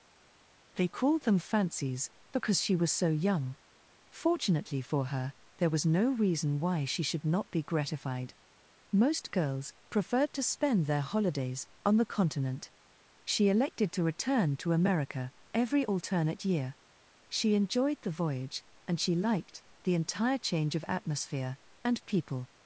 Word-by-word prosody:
They 180 -1 +1
called 290 - +2
them 210 -6 +4
fancies 160 - -1 0.2
because 225 -7 +2
she 195 - +3
was 170 -3 +2
so 170 +2 +3
young. 155 -5 +1 0.5
Fortunately 175 - 0
for 135 +1 -1
her, 130 0 -4 0.2
there 170 -2 +3
was 160 -1 +1
no 185 +11 +4
reason 165 - +1
why 175 -2 0
she 135 +5 -1
should 160 +1 -1
not 175 +7 +1
be 165 -3 -1
gratified. 140 -5 -3 0.6
Most 255 +11 +3
girls 140 -6 -2 0.2
preferred 245 - +1
to 270 - -2
spend 240 - +2
their 145 -1 +1
holidays 140 -7 -1 0.2
on 205 +1 +6
the 230 +2 +5
Continent. 145 -10 -1 0.5
She 205 -2 +4
elected 215 - +2
to 180 - 0
return 165 - +1
to 170 +3 -1
America 150 -7 +1 0.2
every 245 +5 +2
alternate 180 -7 -1
year. 145 -8 -1 0.5
She 215 -2 +2
enjoyed 250 +9 +2
the 205 - -4
voyage 150 -5 -3 0.2
and 175 -2 0
she 175 +3 +2
liked 190 0 -1 0.2
the 185 - +2
entire 220 - +1
change 160 - 0
of 165 -2 -2
atmosphere 140 -6 -3 0.3
and 240 -1 0
people. 135 -10 -2
170 Hz, 145 wpm, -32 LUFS, 145-210 Hz, 0.6 s, on